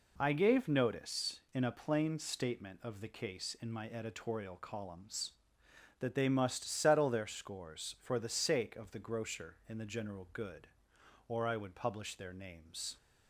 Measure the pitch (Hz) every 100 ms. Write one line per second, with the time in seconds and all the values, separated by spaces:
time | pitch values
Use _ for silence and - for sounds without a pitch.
0 | _ - 143 147 202 262 196 139 131 -
1 | - - - - _ 131 123 - - 151
2 | 156 160 - - 127 117 98 95 120 98
3 | 110 - 110 92 - - 117 113 110 117
4 | 110 - - 110 98 90 - 107 95 85
5 | 104 - - _ _ _ - - - _
6 | 131 - 135 135 127 - - - 156 151
7 | 143 117 107 - - 98 80 78 - -
8 | - 123 113 - - 147 104 - 107 107
9 | 101 113 110 - 82 - - 113 107 113
10 | 104 98 87 - 104 78 - _ _ _
11 | - - - 117 117 113 101 90 120 104
12 | 104 - 92 92 95 85 80 85 - -
13 | _ _